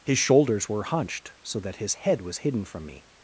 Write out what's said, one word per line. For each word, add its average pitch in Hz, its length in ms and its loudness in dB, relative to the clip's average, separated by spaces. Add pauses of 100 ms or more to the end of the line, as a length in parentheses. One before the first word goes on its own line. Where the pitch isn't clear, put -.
His 135 140 2
shoulders 131 500 4
were 107 140 -2
hunched, - 520 -4 (100)
so - 160 -6
that 95 160 -6
his 104 180 -4
head 151 280 0
was 87 180 -8
hidden 120 260 0
from 80 220 -12
me. 67 200 -16 (180)